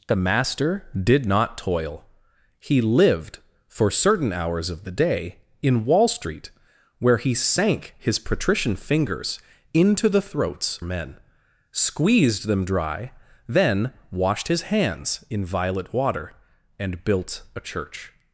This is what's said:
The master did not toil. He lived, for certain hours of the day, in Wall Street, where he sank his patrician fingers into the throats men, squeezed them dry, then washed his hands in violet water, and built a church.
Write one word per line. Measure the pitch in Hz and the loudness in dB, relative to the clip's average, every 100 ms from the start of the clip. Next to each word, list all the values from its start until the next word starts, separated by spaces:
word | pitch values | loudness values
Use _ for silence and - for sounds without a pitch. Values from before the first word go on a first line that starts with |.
| - | -2
The | |
master | 104 90 110 131 - 151 196 - 98 | 0 2 2 0 -2 -2 -2 -6 -2
did | 92 143 | 4 4
not | 113 101 117 - | 4 0 0 -4
toil. | - 85 78 80 _ _ _ _ _ _ | -4 -2 -4 -10 _ _ _ _ _ _
He | - 139 | 0 2
lived, | 113 123 190 87 78 - _ _ _ | 4 4 4 2 -4 -18 _ _ _
for | - 104 | 0 2
certain | - 190 214 127 | 4 4 4 0
hours | 90 85 85 85 | -2 -2 -2 -4
of | 85 | -8
the | - | -8
day, | 92 165 113 85 - _ _ | -2 0 0 -4 -14 _ _
in | 143 123 | 0 2
Wall | 110 175 | 4 4
Street, | 233 - - 78 - _ _ _ _ _ | 4 0 -8 -10 -16 _ _ _ _ _
where | 123 117 | 2 2
he | 135 | 2
sank | 117 - - 214 147 - - | 0 0 2 2 0 -6 -6
his | - - | -2 -2
patrician | - - - 214 123 | -2 -2 0 0 0
fingers | 92 - 156 131 71 - - _ _ _ | -4 0 0 0 -4 -6 -8 _ _ _
into | 160 196 208 220 | 4 4 4 2
the | 196 | 2
throats | - - 90 76 - - | -2 -2 -2 -2 -6 -4
men, | 87 90 78 - _ _ _ _ _ | -6 -6 -6 -14 _ _ _ _ _
squeezed | - - - 170 240 135 98 104 | -2 -2 2 4 4 4 2 -2
them | 98 | 0
dry, | 92 92 78 80 123 - - _ - | 0 -2 -2 -6 -10 -16 -20 _ -2
then | 135 165 98 123 - - | 0 2 0 -2 -8 -10
washed | 90 92 104 - | -2 0 0 -4
his | 170 | -4
hands | - 214 143 78 139 - _ | -2 0 0 -2 -6 -8 _
in | 107 | -6
violet | 90 92 92 95 90 | -4 -2 -2 -4 -4
water, | 120 131 90 78 - _ _ _ - | -2 -2 -4 -10 -18 _ _ _ -8
and | 98 87 | -8 -4
built | - 95 90 - - - | 0 -2 -2 -12 -12 -14
a | |
church. | - 87 - - - _ _ | -10 -10 -10 -14 -18 _ _